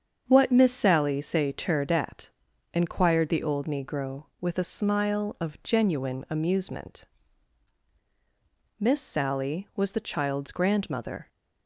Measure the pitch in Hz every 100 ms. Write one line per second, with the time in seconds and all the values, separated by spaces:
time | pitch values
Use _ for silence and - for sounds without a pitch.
0 | _ _ _ 262 262 254 254 - 202 165
1 | 147 139 - 160 143 - - 151 143 170
2 | - - - _ _ _ _ 170 175 -
3 | 180 165 156 160 156 143 156 143 131 143
4 | 135 135 - _ 180 175 175 - 202 208
5 | 208 208 208 - 160 - - 226 214 147
6 | 131 131 - 156 160 190 180 - - -
7 | - _ _ _ _ _ _ _ _ _
8 | _ _ _ _ _ _ _ _ 208 294
9 | - 151 139 135 135 165 202 - 196 214
10 | - - 143 139 139 - 185 208 - 127
11 | - - - _ _ _